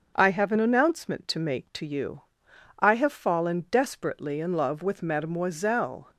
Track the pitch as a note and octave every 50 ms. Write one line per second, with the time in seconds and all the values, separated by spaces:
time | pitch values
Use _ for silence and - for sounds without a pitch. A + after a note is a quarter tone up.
0 | _ _ _ - F#3+ F#3+ F3 G3 G3+ F#3+ A3 A3 A3 A#3+ B3 A#3+ C#4+ E4 E4 -
1 | - - D#3 - - - - D#3+ D#3+ D#3 C3 B2 - _ - - D#3+ D3+ C#3+ C#3+
2 | A#2+ E2+ - C#3+ _ _ _ _ _ _ - - - - - - G3 G3+ A3 A#3
3 | C#4+ C#4+ - - - G3+ F3 E3 E3+ E3+ F3 F3 D#3+ _ - A#3+ C#4+ - - _
4 | - D3+ - - - D3 C#3+ D3+ D#3+ F3+ F3+ D#3+ C#3+ B2+ D3+ D3+ F3 G3 G3 -
5 | F3+ D#3+ D#3 D3+ D3+ D#3+ E3+ E3+ F3+ F#3 E3 D3+ F#3+ G#3+ A#3 A#3+ F3+ B2+ B2+ -
6 | C#3 - _